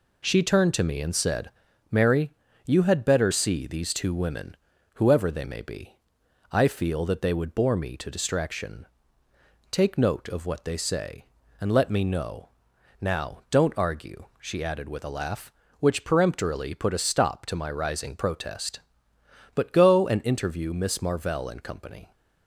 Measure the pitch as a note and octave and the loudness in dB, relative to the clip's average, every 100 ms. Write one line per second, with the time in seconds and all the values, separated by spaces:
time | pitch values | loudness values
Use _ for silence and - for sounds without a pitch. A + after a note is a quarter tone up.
0 | _ _ - F#3+ F3+ G3 F#3 - E2+ C#2+ | _ _ 0 2 4 4 4 2 0 0
1 | D2+ - F2+ B1+ - _ _ _ _ A2 | -4 -2 -2 -2 -8 _ _ _ _ 2
2 | A2+ C3+ D3+ _ _ _ - D#3 F3+ E3+ | 4 2 0 _ _ _ 0 2 4 2
3 | A#2 C3+ G#2 - - E2 C2+ D#2+ E2+ - | 4 4 4 2 0 -2 -4 -6 -4 -2
4 | F#2+ F2 F2 A#1+ G1+ - _ _ _ - | -2 -2 -2 -4 -10 -18 _ _ _ 0
5 | A#2 C#3+ F2+ D2+ B1+ A#1 - G1+ - _ | 4 4 2 -4 -8 -10 -10 -12 -14 _
6 | _ _ _ _ _ G2+ C3+ - E2+ D#2 | _ _ _ _ _ 2 2 2 -2 -2
7 | E2+ F#2 F2+ E2+ E2 - B2+ G#2 C2+ B1+ | -2 0 0 -2 -2 0 0 0 -4 -10
8 | - - - F#2 D#2+ - - G#1+ - _ | -10 -8 -4 -4 -4 -8 -10 -12 -18 _
9 | _ _ _ _ _ _ _ - G3 - | _ _ _ _ _ _ _ 0 2 4
10 | A#2 D2+ - F2 F2 D#2+ - E2+ - D2 | 2 2 -6 -6 -6 -6 -6 -6 -4 -4
11 | G1+ G1+ _ _ _ _ G2+ A#2 C3 G#2 | -6 -12 _ _ _ _ 2 2 2 0
12 | F#2+ F2+ A#1 G#1+ - _ _ _ _ _ | 0 -2 -4 -10 -18 _ _ _ _ _
13 | F#2+ F2 C2 - _ C3+ D#3+ - F2 D2+ | -2 -2 -4 -10 _ 4 4 2 -2 -2
14 | - - - _ - F2 D#2+ D2 C#2+ D2 | -10 -16 -20 _ -10 -6 -4 -6 -8 -8
15 | D2 C#2 D2 G#2 - _ _ _ C#3+ - | -8 -6 -6 -8 -12 _ _ _ 2 2
16 | - D#3+ F#3 - F2 C#2 C#2 F2 G#2+ F2 | 2 4 4 2 -4 -4 -6 -2 -2 0
17 | - - G2 - - F2 D2+ D2 D#2 D2+ | 0 2 2 0 -8 -6 -4 -4 -4 -4
18 | C#2 C#2+ G2 D#2+ - - - - _ _ | -8 -4 -4 -4 -10 -10 -10 -12 _ _
19 | _ _ _ - - - - E3+ F#3 F#3 | _ _ _ -20 -6 -4 2 6 8 8
20 | F#3+ A2+ A#2+ B2+ F#2+ E2 E2 F2 F#2+ - | 4 0 0 0 -2 -4 -4 -2 -2 -2
21 | F2+ F2 F2 D2+ B1+ A#1 - - - G#1 | -2 -2 -4 -4 -6 -10 -12 -12 -14 -16
22 | A#1+ _ _ _ | -20 _ _ _